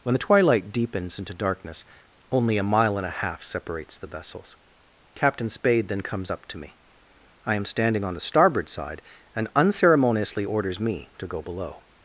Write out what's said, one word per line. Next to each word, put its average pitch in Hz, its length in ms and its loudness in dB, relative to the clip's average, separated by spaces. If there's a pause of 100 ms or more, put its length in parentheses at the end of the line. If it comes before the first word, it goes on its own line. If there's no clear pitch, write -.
When 123 120 2
the 131 60 2
twilight 131 540 4
deepens 101 460 -2
into 95 160 -8
darkness, 92 500 -4 (480)
only 117 240 2
a 98 80 2
mile 104 340 4
and 95 80 -2
a 87 140 -6
half 87 220 -4
separates - 560 -8
the - 80 -12
vessels. - 500 -12 (600)
Captain 131 340 0
Spade 117 380 2
then 98 140 -4
comes 95 280 -6
up - 200 -6
to - 100 -12
me 73 180 -14 (680)
I 110 100 0
am 101 80 -2
standing 113 400 0
on 90 100 -4
the 82 60 -8
starboard 156 480 2
side 76 340 -8 (320)
and 110 220 -2
unceremoniously 139 880 4
orders 95 380 -2
me 104 360 -4
to 92 100 -8
go 85 140 -6
below. 87 380 -8 (240)